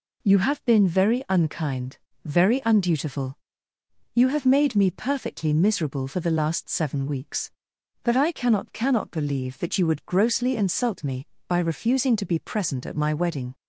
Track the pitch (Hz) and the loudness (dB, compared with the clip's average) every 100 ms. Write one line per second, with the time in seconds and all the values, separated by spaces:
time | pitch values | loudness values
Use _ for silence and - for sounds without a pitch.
0 | _ _ 202 196 208 294 - 220 190 180 | _ _ 2 4 2 -2 2 4 4 2
1 | 202 247 - 190 160 - 156 131 127 - | 2 0 0 0 0 0 -2 -2 -6 -10
2 | _ _ 151 156 185 262 226 214 175 160 | _ _ -2 2 2 2 2 2 2 -2
3 | 147 139 131 - _ _ _ _ _ _ | -2 -4 -6 -8 _ _ _ _ _ _
4 | _ - 254 294 262 277 294 208 196 - | _ 2 2 2 2 2 2 2 0 0
5 | 240 277 - - 156 151 196 214 147 135 | -4 -4 -4 -4 0 2 2 0 -4 -4
6 | 131 180 165 160 151 165 - - 147 139 | -4 -2 -2 0 0 -4 -6 -4 -2 -2
7 | 135 139 139 - - _ _ _ _ _ | -2 -4 -6 -10 -10 _ _ _ _ _
8 | - 240 311 - 233 208 - - 247 247 | 0 0 0 0 0 0 -2 -4 0 0
9 | - 165 147 135 127 - 170 - 165 151 | -2 -4 -2 -2 -4 -6 -4 0 0 0
10 | - 180 233 - 247 233 196 - 240 185 | -2 0 0 0 -2 0 -2 0 -2 -2
11 | 139 131 - - _ 175 165 156 226 262 | -4 -6 -8 -20 _ -2 0 -2 0 0
12 | 269 226 180 165 - 214 185 131 147 - | 0 0 0 -4 -2 -6 -4 -6 -4 -2
13 | 151 151 175 147 127 127 | -2 0 -2 -2 -8 -10